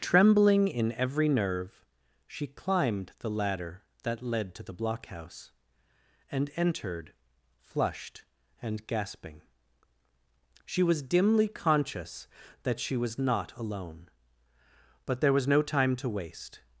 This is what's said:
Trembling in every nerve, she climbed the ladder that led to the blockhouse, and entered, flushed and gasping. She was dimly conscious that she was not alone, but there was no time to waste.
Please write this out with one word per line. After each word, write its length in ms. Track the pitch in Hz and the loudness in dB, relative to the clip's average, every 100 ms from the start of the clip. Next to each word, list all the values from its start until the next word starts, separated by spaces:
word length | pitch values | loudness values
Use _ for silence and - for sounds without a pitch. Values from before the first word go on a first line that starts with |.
Trembling 640 | - 180 208 208 208 202 196 | 4 6 8 8 6 6 2
in 240 | 123 113 | 2 -2
every 360 | 117 127 143 151 | 0 -2 2 2
nerve, 560 | 135 98 90 92 - _ _ _ _ _ | 2 2 -2 -6 -12 _ _ _ _ _
she 200 | - 139 | -10 -10
climbed 640 | - - 190 139 101 92 _ | -8 -2 2 2 0 -6 _
the 100 | 113 | -4
ladder 540 | 107 101 95 85 87 _ _ | -2 -2 -2 -6 -10 _ _
that 220 | 120 117 | -6 -4
led 320 | 123 117 98 | -2 -2 -2
to 80 | - | -8
the 100 | 95 | -12
blockhouse, 760 | 95 110 113 - 87 80 - - _ _ _ _ _ _ _ _ | -4 -4 -4 -8 -12 -12 -16 -18 _ _ _ _ _ _ _ _
and 180 | 139 143 | -4 -4
entered, 580 | - 175 165 101 85 80 _ _ _ _ _ | 0 0 0 -6 -6 -10 _ _ _ _ _
flushed 640 | _ 147 104 - - - _ _ _ _ | _ 0 0 -2 -14 -18 _ _ _ _
and 240 | 117 107 - | -6 -6 -4
gasping. 540 | 113 101 - 82 78 _ _ _ _ _ _ _ _ _ _ _ - | -4 -4 -10 -14 -16 _ _ _ _ _ _ _ _ _ _ _ -20
She 160 | - - | -6 0
was 220 | 170 156 | 2 2
dimly 440 | 131 175 202 220 214 | 2 2 4 4 2
conscious 800 | - 165 151 139 95 85 - - - - - | 0 2 2 0 -6 -10 -14 -16 -20 -20 -6
that 160 | 131 117 | -4 -4
she 180 | - 127 | -2 -2
was 220 | 117 117 | -2 -2
not 340 | 135 110 90 | 0 0 -2
alone, 540 | - 113 101 87 80 87 _ _ _ _ _ _ _ _ _ | -8 -6 -6 -8 -12 -18 _ _ _ _ _ _ _ _ _
but 160 | - 127 | -6 2
there 120 | 143 | 4
was 140 | 139 131 | 4 4
no 140 | 143 | 2
time 340 | 147 147 131 127 | 4 2 2 0
to 120 | 127 | -2
waste. 520 | 104 82 - - - _ _ | -4 -6 -10 -16 -18 _ _